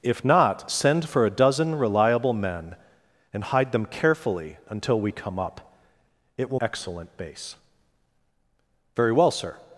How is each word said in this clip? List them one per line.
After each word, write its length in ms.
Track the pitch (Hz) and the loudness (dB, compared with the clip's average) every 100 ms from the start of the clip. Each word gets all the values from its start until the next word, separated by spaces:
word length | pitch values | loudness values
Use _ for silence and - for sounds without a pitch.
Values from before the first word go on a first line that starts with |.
If 220 | 120 117 | 0 0
not, 460 | 131 175 123 95 - | 4 6 4 0 -6
send 360 | - 143 160 156 | 0 2 2 0
for 180 | 139 | 2
a 60 | 110 | 2
dozen 440 | 98 131 135 160 | 4 2 4 -2
reliable 580 | 156 117 104 110 120 127 | 0 0 4 4 2 0
men 420 | 113 98 85 82 87 _ _ _ _ _ | -2 -4 -6 -12 -18 _ _ _ _ _
and 100 | 104 | -10
hide 320 | - 131 131 | 0 0 2
them 120 | 117 | -2
carefully 720 | 107 - 160 156 120 90 78 80 - | -4 0 0 2 -2 -4 -6 -16 -12
until 320 | 107 - 113 | -8 0 0
we 100 | 104 | 0
come 280 | - - 92 | -4 -8 -6
up. 420 | 90 - - _ _ _ _ _ _ - | -6 -8 -20 _ _ _ _ _ _ -8
It 120 | 131 | -4
will 120 | 131 | -2
excellent 560 | 113 - - 87 82 - | -4 -4 -10 -10 -14 -12
base." 380 | 85 67 - - _ _ _ _ _ _ _ _ _ _ _ _ _ - | -14 -12 -18 -18 _ _ _ _ _ _ _ _ _ _ _ _ _ 0
"Very 160 | 117 | 2
well, 200 | 120 170 | 4 4
sir." 260 | - 90 - - | 2 -10 -12 -20